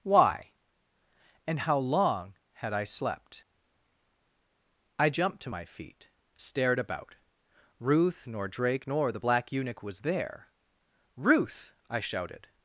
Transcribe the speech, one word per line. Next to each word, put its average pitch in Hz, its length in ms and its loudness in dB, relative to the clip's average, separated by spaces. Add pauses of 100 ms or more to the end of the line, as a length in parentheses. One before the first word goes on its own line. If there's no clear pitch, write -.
Why? 185 440 6 (960)
And 160 140 -2
how 151 180 2
long 127 560 0 (200)
had 110 200 -6
I 104 100 0
slept? - 600 -6 (1500)
I 151 120 4
jumped 175 340 -2
to 135 60 -10
my 90 180 -8
feet, - 420 -18 (280)
stared 127 440 0
about. - 360 -8 (640)
Ruth 156 460 2
nor 107 220 -6
Drake 127 400 -2
nor 139 240 0
the 101 80 -8
black 120 340 2
eunuch 131 300 -4
was 101 200 -10
there! 147 480 -4 (680)
"Ruth!" 160 560 2 (180)
I 117 100 -2
shouted. 90 480 -8 (160)